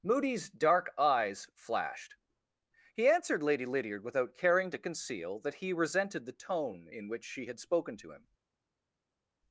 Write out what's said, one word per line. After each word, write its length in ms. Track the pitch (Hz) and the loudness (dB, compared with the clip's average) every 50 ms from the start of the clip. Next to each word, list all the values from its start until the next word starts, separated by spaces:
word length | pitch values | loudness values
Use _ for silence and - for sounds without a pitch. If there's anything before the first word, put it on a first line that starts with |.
| - | 2
Moody's 460 | 180 240 277 277 269 247 202 170 - | 2 2 2 2 0 -2 -2 -6 -10
dark 420 | - 156 156 156 175 180 170 - - | -2 2 6 6 6 6 4 -2 -2
eyes 540 | - 143 151 135 120 110 101 101 - - - _ | 2 4 4 4 4 2 -2 -4 -8 -12 -18 _
flashed. 600 | _ - - 113 98 82 71 62 - - - - _ _ _ _ _ _ _ _ _ _ _ _ _ _ _ _ | _ -6 -2 -2 -2 -2 -2 -6 -10 -14 -18 -20 _ _ _ _ _ _ _ _ _ _ _ _ _ _ _ _
He 120 | - 226 | 2 4
answered 360 | 269 320 349 - - 285 180 147 | 4 4 4 2 0 -2 0 4
Lady 240 | 147 147 123 127 | 2 2 2 0
Lydiard 360 | 123 135 135 117 107 104 101 98 | -2 -2 -2 -2 -2 -6 -6 -6
without 300 | 120 - 135 127 120 - | -2 0 0 0 0 -2
caring 380 | - - 175 175 185 185 185 | 2 4 4 6 4 2 0
to 80 | 147 120 | -6 -6
conceal 580 | - 180 160 - - - 127 92 82 87 98 110 | -6 -8 -8 -8 -6 -6 -6 -4 -4 -6 -6 -4
that 160 | - 147 139 | -4 -6 -6
he 180 | - 185 185 180 | -4 -4 -4 0
resented 520 | 165 165 143 135 190 196 196 202 156 117 | 0 0 2 2 0 0 0 -4 -8 -8
the 60 | 127 | -8
tone 580 | - _ - - 190 165 - 95 95 87 82 80 | -14 _ -6 -4 -2 -2 -2 -4 -6 -10 -16 -14
in 160 | 110 113 101 | -12 -12 -6
which 160 | 101 113 113 - | -6 -6 -8 -8
she 220 | - - 139 120 | -10 -10 -10 -8
had 160 | 113 120 - | -10 -10 -12
spoken 380 | - _ 175 170 151 - 117 | -2 _ 0 0 0 -2 -12
to 140 | 101 - 80 | -12 -14 -18
him. 160 | 73 71 _ _ _ _ _ _ _ _ _ _ _ _ _ _ _ _ _ _ _ _ _ _ _ _ _ _ | -18 -18 _ _ _ _ _ _ _ _ _ _ _ _ _ _ _ _ _ _ _ _ _ _ _ _ _ _